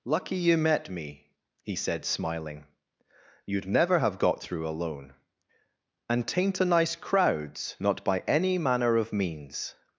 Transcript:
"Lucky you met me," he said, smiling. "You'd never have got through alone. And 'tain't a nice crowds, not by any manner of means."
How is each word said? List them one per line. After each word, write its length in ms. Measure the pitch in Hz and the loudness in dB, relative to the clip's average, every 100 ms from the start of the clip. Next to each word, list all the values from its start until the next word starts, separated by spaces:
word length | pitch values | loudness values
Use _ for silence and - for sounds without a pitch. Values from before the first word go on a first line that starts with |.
"Lucky 320 | 117 160 - | 0 -2 0
you 220 | 185 170 165 | 0 4 4
met 320 | 160 156 - | 4 2 0
me," 460 | 90 73 71 _ _ _ _ | -8 -8 -12 _ _ _ _
he 120 | - | -8
said, 300 | 92 - 85 | -4 -2 -2
smiling. 600 | - - 85 82 78 76 73 _ _ _ _ _ - _ | -4 -4 -2 -4 -6 -10 -16 _ _ _ _ _ -20 _
"You'd 220 | - 98 92 | -4 -2 2
never 320 | 117 175 175 | 2 4 4
have 180 | 120 92 | 2 2
got 260 | 95 - | 2 2
through 260 | - 85 80 | -4 -4 -4
alone. 460 | 80 82 71 69 - _ _ _ _ _ _ _ _ - | -2 -4 -4 -12 -20 _ _ _ _ _ _ _ _ -4
And 200 | 123 120 | -2 0
'tain't 320 | - 196 190 | 0 0 0
a 60 | 180 | 2
nice 300 | 170 165 - | 2 2 -4
crowds, 800 | - 196 175 80 76 - - - | 0 2 4 0 -4 -10 -12 -2
not 240 | 101 - | -2 0
by 160 | - 95 - | 0 0 2
any 320 | 143 185 185 | 0 0 0
manner 380 | 151 123 120 117 | 0 2 2 2
of 160 | 110 | 0
means." 640 | 104 92 78 71 - - - _ | 0 -2 -4 -10 -12 -12 -14 _